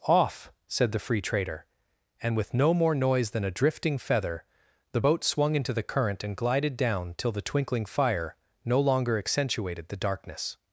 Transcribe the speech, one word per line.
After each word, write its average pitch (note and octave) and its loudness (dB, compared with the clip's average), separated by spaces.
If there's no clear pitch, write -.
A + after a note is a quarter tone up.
"Off!" - 2
said A2+ 0
the G#2+ -2
free A2 0
trader; F2 -2
and A#2 0
with G#2+ -2
no C#3+ 4
more E3 4
noise C3 2
than G#2+ -2
a G2 0
drifting D3 2
feather F#2 0
the A#2 2
boat C#3+ 2
swung D3+ 2
into C3+ 0
the A2 -2
current G#2+ -2
and G#2 -4
glided C3 0
down F#2+ -2
till A#2 -2
the G2+ -4
twinkling B2+ -2
fire G2 -2
no A#2+ 2
longer C3 2
accentuated G2 -4
the G2+ -8
darkness. - -6